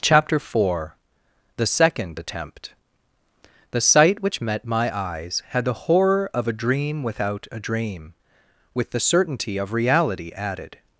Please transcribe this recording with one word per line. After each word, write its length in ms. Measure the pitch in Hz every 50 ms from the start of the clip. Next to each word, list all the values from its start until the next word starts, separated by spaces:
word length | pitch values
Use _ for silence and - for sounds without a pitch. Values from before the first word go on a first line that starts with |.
| -
Chapter 360 | - 160 151 151 - 160 147
four 560 | - - - 117 101 92 87 82 78 - - _ _ _ _ _ _ _ _ _ _ _ _
The 100 | - 117
Second 540 | - - - 165 165 - - 101 87 80 80
Attempt 560 | 80 - - 85 78 73 _ - - - _ _ _ _ _ _ _ _ _ _ _ _ _ _ - _ _ _ _ _
The 100 | - 120
sight 420 | - - - 151 156 170 202 -
which 200 | 185 196 - -
met 240 | 120 110 107 107 -
my 280 | 117 113 113 117 117 82
eyes 480 | 101 95 90 85 80 82 87 - - - -
had 120 | - 127 117
the 220 | 131 113 - -
horror 440 | - 165 185 190 190 196 196 196 - -
of 120 | 123 113
a 120 | 117 110 110
dream 440 | 117 120 131 139 143 147 151 156
without 460 | 131 113 104 - 104 101 104 104 - -
a 100 | - 110
dream, 540 | 104 - 113 113 113 110 95 82 78 82 - _ _ _ _ _ _ _ _ _ _ _ _
with 160 | 123 117 _
the 100 | - 120
certainty 560 | - - - 175 190 160 143 110 - 107 98
of 160 | 98 98 98
reality 600 | 110 117 117 123 135 165 165 120 95 87 85 82 -
added. 460 | 95 104 101 95 85 80 80 - - _ _ _